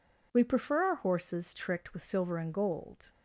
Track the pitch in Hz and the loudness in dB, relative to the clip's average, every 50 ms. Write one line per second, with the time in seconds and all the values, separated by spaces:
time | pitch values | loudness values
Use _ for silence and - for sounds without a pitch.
0 | _ _ _ _ _ _ - 240 240 240 262 233 - - 285 311 370 381 349 - | _ _ _ _ _ _ 6 6 6 6 2 0 0 0 2 2 2 2 0 0
1 | - 185 180 170 - - 180 170 170 - - - - - 180 170 _ - - 175 | 0 0 0 0 -2 -4 -6 -6 -6 -6 -10 -8 -2 -2 -2 -2 _ -10 -12 -12
2 | - - - 190 180 175 175 165 165 165 156 196 208 196 160 - - - - _ | -8 -2 -2 -2 0 0 -2 -4 -4 -4 -2 0 0 0 0 -4 -6 -12 -16 _
3 | - - _ _ | -20 -20 _ _